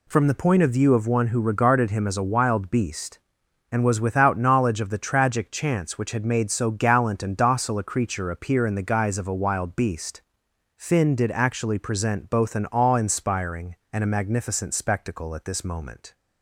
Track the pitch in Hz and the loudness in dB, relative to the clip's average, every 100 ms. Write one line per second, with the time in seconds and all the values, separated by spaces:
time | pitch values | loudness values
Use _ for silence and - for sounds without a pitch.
0 | _ 156 143 131 175 185 151 123 139 123 | _ 2 2 2 2 4 4 4 4 4
1 | 110 120 120 120 110 104 123 131 113 107 | 4 0 2 0 0 2 4 4 2 0
2 | 104 98 95 113 127 110 92 120 85 - | -2 -2 0 2 2 0 0 -2 -2 -6
3 | - - _ _ _ _ _ 120 120 110 | -14 -16 _ _ _ _ _ 0 2 2
4 | 113 139 139 104 127 131 123 107 98 104 | 0 4 4 4 2 4 2 0 -4 -6
5 | - 139 131 117 101 - 151 117 82 - | -2 0 2 0 -6 -4 -2 -2 -4 -8
6 | 107 117 110 117 107 - 117 107 117 120 | -6 -4 0 0 0 -2 -2 2 4 4
7 | 117 98 98 95 120 127 - 104 98 131 | 4 -2 -4 0 2 2 -2 -4 -4 -4
8 | 117 - 90 87 - 131 117 101 92 113 | -4 -4 -6 -6 -2 0 0 -2 -2 0
9 | 107 98 95 95 98 95 90 - 117 80 | 0 -2 -4 -2 -2 -2 -4 -2 -2 -2
10 | - - _ _ _ _ _ _ - 175 | -10 -14 _ _ _ _ _ _ 0 2
11 | 151 127 117 104 127 - 113 104 - 101 | 4 2 0 0 -2 -2 -4 -4 -4 -2
12 | 110 101 - 117 110 110 104 117 123 123 | -2 -4 -2 0 0 -2 -4 0 2 2
13 | 104 - - 95 87 85 87 87 _ 107 | 0 -2 -2 -2 -4 -6 -10 -14 _ -2
14 | 104 104 101 117 113 104 92 - - 101 | 0 0 0 -2 -2 -6 -4 -4 -2 -2
15 | - - 80 80 - 92 92 85 67 57 | -4 -10 -8 -8 -8 -6 -6 -6 -8 -14
16 | - _ _ _ | -20 _ _ _